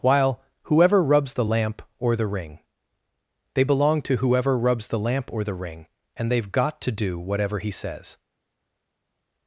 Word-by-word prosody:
"While, 135 -1 +3 0.2
whoever 180 +5 +5
rubs 145 -3 +3
the 125 -4 0
lamp 110 0 -1 0.2
or 120 -1 +1
the 110 -2 -1
ring. 85 -6 -7 0.9
They 130 - +4
belong 145 +2 +3
to 130 -3 0
whoever 130 +1 +2
rubs 120 -2 +1
the 115 - -2
lamp 125 +4 -2
or 110 -2 -3
the 100 -2 -4
ring, 80 -3 -10 0.3
and 115 +1 -3
they've 115 -5 -1
got 150 +4 0
to 125 - -1
do 95 -5 -3
whatever 100 +2 -2
he 105 -1 -5
says. - - -4
120 Hz, 165 wpm, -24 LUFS, 105-135 Hz, 0.9 s, whoever